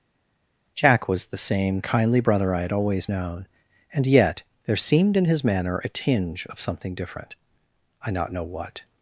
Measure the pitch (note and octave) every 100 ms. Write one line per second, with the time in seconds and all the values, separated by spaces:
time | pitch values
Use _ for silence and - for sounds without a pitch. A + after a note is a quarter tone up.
0 | _ _ _ _ _ _ _ - D3 A#2+
1 | - F#2 - G2 - G2 F#2+ F#2+ - A#2
2 | A2+ B2 A#2 G#2 F#2+ F2+ F2 G2+ G#2 F#2+
3 | - G2 F2+ E2+ F#2 _ _ _ _ D3+
4 | C3 C3+ F2+ - _ _ - G#2 - D3+
5 | G3+ G3 F3 D#3+ B2+ F#2+ F2+ F2+ - -
6 | - A#2 F2 E2+ - - - F2 F#2+ F2+
7 | F2 - - - _ _ _ _ _ _
8 | A2+ F2+ E2+ F2+ E2+ E2+ F#2 - - _